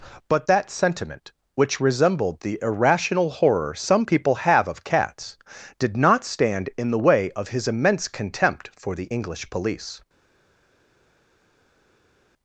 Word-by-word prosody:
But 155 -1 +1
that 195 +1 +3
sentiment, 180 -2 -3 0.2
which 140 +1 +1
resembled 135 - +1
the 105 0 -6
irrational 170 - +2
horror - - +1
some 210 +4 +2
people 150 -8 +2
have - - +4
of - - -10
cats, - - -2 0.4
did 120 -2 -2
not 220 - +5
stand 95 -4 -2
in 120 0 -3
the 115 -1 0
way 95 -4 +4
of 100 -1 -8
his 125 -2 -4
immense 135 - +1
contempt 100 -5 -2
for - - -7
the 90 0 -10
English 115 -9 -7
police. - - -6
130 Hz, 130 wpm, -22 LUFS, 110-175 Hz, 0.4 s, not